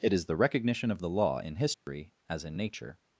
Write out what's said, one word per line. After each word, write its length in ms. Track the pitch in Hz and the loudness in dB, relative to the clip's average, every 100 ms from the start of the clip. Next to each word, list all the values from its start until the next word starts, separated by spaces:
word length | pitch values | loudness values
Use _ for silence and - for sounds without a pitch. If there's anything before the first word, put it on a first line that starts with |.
It 120 | 110 | 4
is 120 | 95 | 2
the 100 | 82 | 2
recognition 540 | 82 135 139 117 117 120 | 2 4 4 0 0 -2
of 140 | 92 | -2
the 80 | 87 | -2
law 300 | 95 95 65 | 2 2 2
in 180 | 80 | -4
history 580 | 78 147 - - 71 73 _ _ | -2 -2 -2 -8 -10 -12 _ _
as 160 | 82 | -8
in 140 | 78 80 | -6 -6
nature. 400 | 107 - 110 - _ | -6 -6 -12 -14 _